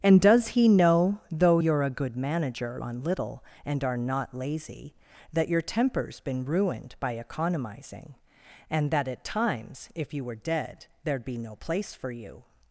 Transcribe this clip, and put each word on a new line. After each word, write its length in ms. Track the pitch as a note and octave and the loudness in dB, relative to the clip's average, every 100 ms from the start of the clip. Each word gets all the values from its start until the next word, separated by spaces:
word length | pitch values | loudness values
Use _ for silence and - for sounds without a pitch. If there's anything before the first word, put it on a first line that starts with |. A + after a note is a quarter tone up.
And 160 | G3+ F#3+ | 10 8
does 300 | G3+ A#3+ A#3 | 10 6 4
he 180 | B3 A#3 | 4 6
know 520 | G3 E3+ E3+ F3+ G3+ _ | 8 6 4 2 -2 _
though 280 | D#3 F3 | 2 4
you're 280 | E3+ D#3+ D3 | 4 4 2
a 80 | C#3 | 0
good 260 | B2+ C3+ A#2+ | -2 -6 -4
manager 640 | C3+ E3+ C#3+ A#2 A#2+ B2 | -4 -2 -4 -4 -8 -6
on 200 | A#2+ A#2+ | -8 -6
little 400 | C#3+ F#3 A2 A#2 - - | -4 -4 -4 -8 -18 -14
and 180 | - C#3+ | -6 -2
are 140 | C3 A#2+ | -2 -2
not 380 | B2 C3+ B2+ | -2 -2 -4
lazy, 600 | B2+ C3+ D#3 - G#2+ C#3 _ _ - - | -6 -6 -6 -8 -16 -16 _ _ -20 -6
that 160 | D#3+ D#3+ | -2 0
your 120 | E3+ | 0
temper's 600 | - A3 B3+ D#3 - - | 0 0 0 0 -4 -8
been 240 | - B2+ | -6 -4
ruined 500 | B2+ E3+ G3 A2+ - - | -2 0 0 -2 -10 -8
by 120 | C3 | -6
economizing, 1000 | A#2 A#2 - E3 E3+ A2+ G#2 - G2 - C#3 _ _ - - _ | -6 -8 -4 -2 -2 -4 -10 -16 -16 -16 -20 _ _ -20 -20 _
and 220 | D#3+ D3 | -2 2
that 160 | D3 C3 | 0 -2
at 180 | B2+ | -8
times, 640 | - G#3 A3+ A#2+ - C3 - | -6 -2 -2 -2 -8 -16 -14
if 180 | - D3+ | -10 -6
you 100 | C#3+ | -6
were 120 | B2 | -8
dead, 520 | A2 - D#3+ A#2 - - _ | -8 -4 -4 -4 -12 -20 _
there'd 220 | D#3 C#3 | -4 -4
be 120 | A#2 A#2 | -4 -6
no 180 | A2+ | -8
place 400 | A2 - F3 G#3 | -10 -4 -4 -4
for 160 | - C3 | -8 -8
you? 320 | A#2+ G2+ - _ _ _ | -8 -12 -16 _ _ _